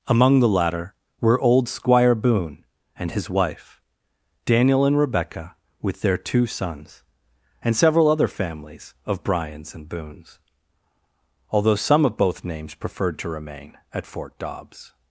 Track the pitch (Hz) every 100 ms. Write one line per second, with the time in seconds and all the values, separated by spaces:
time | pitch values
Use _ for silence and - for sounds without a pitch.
0 | - 117 127 135 120 95 85 82 90 _
1 | _ _ 113 117 127 123 123 - 123 123
2 | 123 113 123 110 82 69 _ _ _ -
3 | 90 104 92 92 85 - - _ _ _
4 | _ _ _ _ - 117 131 135 139 143
5 | 147 101 82 - 82 _ _ _ 101 -
6 | 101 90 - 123 120 - 90 76 78 -
7 | _ _ _ _ _ _ 117 113 165 156
8 | 156 156 117 - 87 78 73 76 - _
9 | - 95 - 87 78 76 78 82 78 85
10 | 78 76 - - _ _ _ _ _ _
11 | _ _ _ _ _ 107 104 104 - 151
12 | 139 - 95 85 90 80 78 - - -
13 | 92 82 87 80 76 73 73 - _ 98
14 | - - 71 _ 78 73 73 - - _
15 | _